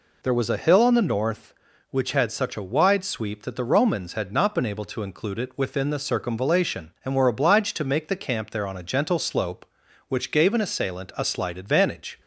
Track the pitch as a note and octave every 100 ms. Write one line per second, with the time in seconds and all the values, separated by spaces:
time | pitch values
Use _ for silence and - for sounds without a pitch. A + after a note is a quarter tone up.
0 | _ _ C3 A#2+ A2 G#2+ - F#3+ A#3+ A#3+
1 | F3 G#2 A2 A2 - _ _ _ _ C3+
2 | B2 D3 A#2 - B2+ - F#2+ B2 F#3 G3+
3 | - - G#2+ G#2 - A2+ A#2+ F3 A#3+ A2
4 | F2 - G2 A2+ G3 F3+ A#2+ G2+ G2+ -
5 | G2+ - G#2+ G2 B2 - C3+ C#3+ C#3 D3
6 | - A#2 B2+ A2+ C3+ F3+ F3+ - D#2+ _
7 | C3 C3+ C3 A#2 D#3 G#3 G#3 - C3+ D3
8 | D#3 F#3+ - A2+ A2 A2 G2 F#2+ F2 C3
9 | D3+ E3+ - B2+ F2+ F2+ - _ _ _
10 | _ B2+ - D3+ F3 A3 G3+ - G2+ F2+
11 | F#2+ - A#2 - F#2 F2 G2+ D3+ F#3 E2+
12 | - -